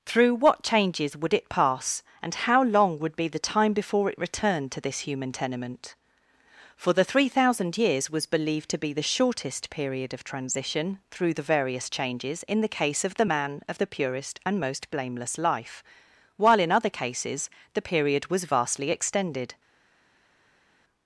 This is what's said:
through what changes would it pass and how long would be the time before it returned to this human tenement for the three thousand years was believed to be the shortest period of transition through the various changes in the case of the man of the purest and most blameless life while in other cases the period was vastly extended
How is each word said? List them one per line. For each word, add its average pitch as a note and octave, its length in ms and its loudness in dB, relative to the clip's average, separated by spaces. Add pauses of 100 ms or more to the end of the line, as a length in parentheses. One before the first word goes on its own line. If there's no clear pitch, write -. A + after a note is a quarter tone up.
through A#3+ 300 4
what - 280 4
changes F3+ 520 2
would D#3+ 180 0
it - 160 -2
pass C3+ 540 0 (180)
and E3+ 140 -6
how B3 280 4
long G3+ 360 4
would D#3 160 -4
be E3 120 -2
the D#3 180 -4
time G#3+ 280 2
before G3+ 360 0
it - 80 -6
returned E3+ 540 -2
to D3+ 100 -8
this C3+ 200 -4
human C3+ 300 -4
tenement B2 640 -6 (800)
for - 160 0
the F#3 120 4
three C4+ 260 2
thousand A#3+ 480 2
years D3+ 320 2
was D#3 160 -2
believed D#3 440 0
to F3 80 0
be D3+ 140 -2
the D3 120 -2
shortest - 680 0
period C3 440 -4
of B2+ 100 -12
transition C#3 760 -4 (120)
through E3+ 240 0
the D3 100 -6
various C3 440 0
changes B2+ 540 -4
in G#3+ 180 0
the G#3+ 140 -2
case D3 280 0
of F#3+ 120 -4
the A#3 100 4
man D3 440 0
of D#3 120 -8
the G3 80 0
purest C3 600 -4
and G3 140 0
most C3+ 280 -4
blameless B2 480 -6
life D#3 460 -2 (540)
while G#3+ 240 6
in E3 100 2
other G#3+ 200 2
cases B2 580 -6 (240)
the G#3 80 -2
period C#3+ 500 0
was F3+ 140 -2
vastly C#3 460 0
extended D#3 640 -4 (1500)